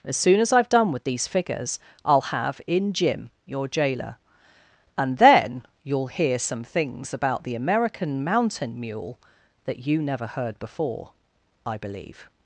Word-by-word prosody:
"As 135 - -3
soon 185 +6 +6
as 230 0 +3
I've 245 -2 +5
done 230 -6 +5
with 125 - -6
these 125 -3 -2
figures 180 -9 -3 0.2
I'll - - +5
have - - -4
in 190 +4 0
Jim, 175 -8 -1 0.2
your 135 0 -5
jailer, 135 -2 -2 0.8
and 130 -2 -1
then 125 -1 +8 0.2
you'll 135 -2 -2
hear 130 -2 0
some 120 -1 -3
things 135 -2 -4
about 135 -2 -2
the 125 -1 -6
American 180 - -1
mountain 190 - -1
mule 110 -2 -9 0.5
that 125 - -7
you 155 +2 +1
never 135 -5 -4
heard 115 -3 -6
before, - - -6 0.5
I 110 -1 -5
believe." 100 -2 -13
135 Hz, 155 wpm, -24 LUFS, 125-180 Hz, 0.8 s, then